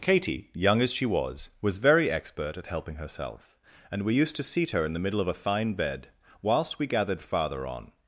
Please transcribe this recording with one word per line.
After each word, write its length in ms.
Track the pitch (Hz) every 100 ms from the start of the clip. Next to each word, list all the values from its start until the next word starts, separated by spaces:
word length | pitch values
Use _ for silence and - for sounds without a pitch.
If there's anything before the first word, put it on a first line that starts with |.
Katie, 480 | - 185 - 67 -
young 280 | 87 95 110
as 120 | 123
she 120 | -
was, 460 | 123 87 65 65 - _
was 160 | 104 92
very 320 | 131 160 147
expert 480 | 76 - - 76 78
at 100 | 80
helping 280 | 85 78
herself, 600 | 76 76 - 65 55 - _ _ - -
and 120 | 101
we 120 | 101
used 240 | 123 156 -
to 60 |
seat 280 | - 175 165
her 140 | 92
in 80 | 78
the 60 | 82
middle 220 | 95 104
of 60 | 90
a 80 |
fine 400 | 85 101 104 113
bed, 320 | 95 76 67 - _ - -
whilst 380 | 101 127 165 -
we 80 | 143
gathered 340 | 113 101 90
farther 460 | - 90 78 69 65
on. 240 | 62 52 _